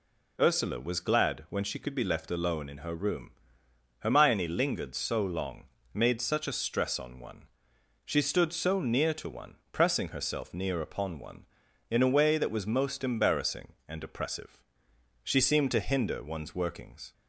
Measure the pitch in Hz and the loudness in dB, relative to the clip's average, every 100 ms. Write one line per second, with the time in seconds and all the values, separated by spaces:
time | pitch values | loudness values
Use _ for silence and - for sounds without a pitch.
0 | _ _ _ - 156 170 107 62 73 90 | _ _ _ 2 2 4 -2 -2 -4 -4
1 | - 117 90 67 76 101 98 - - 139 | 2 4 4 0 -4 -4 -4 -4 -4 -2
2 | 98 80 - 87 87 80 71 71 85 85 | 0 0 0 0 0 0 -4 -6 -6 -2
3 | 101 78 58 _ _ _ _ _ _ _ | -2 -2 -8 _ _ _ _ _ _ _
4 | 113 139 147 107 85 90 143 95 69 - | 2 4 4 4 0 0 -2 -2 -6 -6
5 | - 113 98 85 69 57 - _ _ 107 | -2 0 0 -2 -4 -8 -20 _ _ 0
6 | 120 117 - 151 - - - - 90 - | 2 2 -2 -2 -4 -4 -2 -2 -2 -4
7 | 64 64 60 50 - _ _ _ _ _ | -8 -12 -14 -16 -20 _ _ _ _ _
8 | - 147 139 185 165 - 180 196 135 123 | 0 0 2 2 2 2 0 0 2 2
9 | 160 156 80 60 50 - _ - 175 - | 2 0 -6 -8 -12 -16 _ 2 2 4
10 | 90 73 - 69 - 87 95 87 76 - | -2 -4 -4 -6 -6 -4 0 0 -2 -2
11 | 98 78 52 50 - _ _ _ _ 117 | -4 -4 -10 -14 -20 _ _ _ _ 2
12 | 131 139 151 156 147 110 101 120 139 - | 4 6 4 4 2 0 0 0 0 -2
13 | 127 117 104 78 65 - - - - 80 | -2 2 4 4 0 -6 -12 -20 -10 -8
14 | 80 - 71 - - _ _ _ _ _ | -8 -6 -6 -6 -12 _ _ _ _ _
15 | _ _ - 135 - 151 139 117 - 135 | _ _ 0 2 4 4 4 2 2 0
16 | 101 64 71 80 76 90 85 - 53 58 | 0 -2 -4 -6 -4 -2 -2 -2 -16 -16
17 | - _ | -20 _